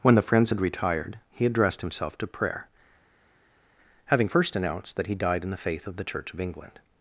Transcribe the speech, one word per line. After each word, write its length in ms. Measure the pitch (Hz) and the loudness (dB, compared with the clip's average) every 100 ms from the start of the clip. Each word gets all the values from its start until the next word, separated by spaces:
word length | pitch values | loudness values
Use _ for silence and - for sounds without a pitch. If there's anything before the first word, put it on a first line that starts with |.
When 140 | 131 | 8
the 80 | 117 | 6
friends 260 | - 117 113 | 6 4 4
had 140 | 104 | 2
retired 580 | 92 - 92 82 78 104 _ | 0 0 -2 -2 -4 -12 _
he 120 | - 120 | -2 0
addressed 360 | 113 101 - | 2 2 0
himself 360 | 90 - 76 - | -6 -6 -8 -6
to 80 | 87 | -12
prayer, 420 | - 101 - - _ _ _ _ _ _ _ _ _ _ _ _ _ - | -4 -4 -4 -14 _ _ _ _ _ _ _ _ _ _ _ _ _ 0
having 220 | 135 104 | 2 4
first 300 | 170 175 | 2 0
announced 420 | 101 90 82 - - | 0 -2 -4 -6 -6
that 100 | - | -4
he 80 | |
died 280 | 98 92 87 | -2 -2 -2
in 60 | 90 | -4
the 80 | 95 | -6
faith 300 | 92 82 - | -6 -6 -8
of 100 | 87 | -10
the 80 | |
Church 300 | 92 78 - | -8 -8 -10
of 60 | 82 | -8
England. 400 | 92 78 - - _ _ | -8 -8 -16 -20 _ _